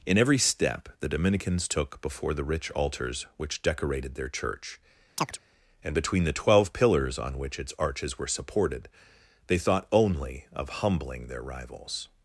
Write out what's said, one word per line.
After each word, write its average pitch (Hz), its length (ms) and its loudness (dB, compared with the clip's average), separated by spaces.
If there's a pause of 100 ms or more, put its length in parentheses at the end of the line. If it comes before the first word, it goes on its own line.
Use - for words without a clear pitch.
In 92 140 4
every 131 220 6
step - 500 0 (100)
the - 100 -4
Dominicans 87 580 0
took - 340 -4
before 73 320 -4
the 71 100 -2
rich 78 280 -4
altars 65 560 -4 (100)
which - 240 -6
decorated 69 540 -2
their 65 140 -6
church, - 520 -8 (1000)
and - 100 -6
between 87 300 2
the 78 100 2
twelve 104 400 6
pillars 69 460 4
on 65 180 -6
which 69 220 -6
its - 220 -10
arches 76 380 -2
were 67 100 -6
supported 73 600 -2 (600)
they 92 100 4
thought 95 340 2
only 73 600 2
of 71 160 -6
humbling 65 600 -2
their 62 140 -6
rivals. - 680 -10 (160)